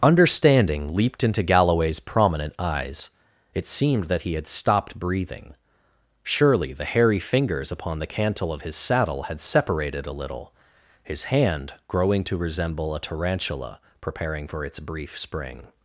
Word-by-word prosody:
Understanding 135 - +6
leaped 110 - -1
into 110 -3 +2
Galloway's 85 -3 +4
prominent 80 -10 +1
eyes; 75 -6 -4 0.4
it - - -5
seemed 135 -9 +3
that 85 +1 -1
he 85 -2 -4
had 80 -1 -6
stopped - - +2
breathing; 90 0 -5 0.7
surely 135 - +3
the 70 +3 -8
hairy 115 +1 +4
fingers 125 - 0
upon 80 -2 -6
the 80 - -5
cantle 105 -6 -2
of 75 - -9
his - - -4
saddle 70 0 +1
had - - -8
separated 70 -2 +1
a - - -7
little, - - -10 0.5
his - - -4
hand 85 - +1 0.2
growing 95 +2 +1
to 95 - -3
resemble 80 -2 -3
a 75 - -5
tarantula 90 +3 -4 0.2
preparing 80 -2 -6
for 75 -1 -7
its 70 - -9
brief 75 -2 -10
spring. - - -7
85 Hz, 150 wpm, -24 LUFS, 75-105 Hz, 0.7 s, Understanding